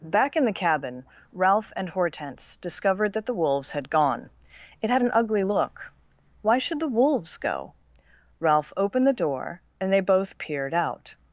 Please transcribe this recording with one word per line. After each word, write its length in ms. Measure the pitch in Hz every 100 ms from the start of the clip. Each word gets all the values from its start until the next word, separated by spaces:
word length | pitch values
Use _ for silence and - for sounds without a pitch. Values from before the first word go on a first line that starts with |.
Back 320 | 160 196 277
in 100 | 330
the 160 | 247 190
cabin 440 | 180 151 135 127 - - _
Ralph 400 | 180 185 208 214
and 120 | - 185
Hortense 680 | 185 170 - 143 - - -
discovered 560 | 175 - 196 190 208
that 140 | 214 214
the 80 |
wolves 340 | 220 156 139 135
had 220 | 147 135
gone. 400 | 160 147 120 - _ - - - -
It 80 | 220
had 140 | 254
an 80 | 247
ugly 300 | 226 226 214
look. 500 | 190 202 135 - - _ _ _ _ _
Why 160 | 202 254
should 220 | - 302
the 80 | 311
wolves 480 | 226 277 269 165
go? 380 | - 107 69 69 _ _ _ _ _ _ _
Ralph 320 | 160 151 147 -
opened 320 | 196 254 262
the 140 | 254
door 380 | 160 135 - 175 _ _
and 100 | 190
they 80 | 196
both 380 | 190 190 190 -
peered 360 | - 143 135
out. 420 | 165 147 - - - _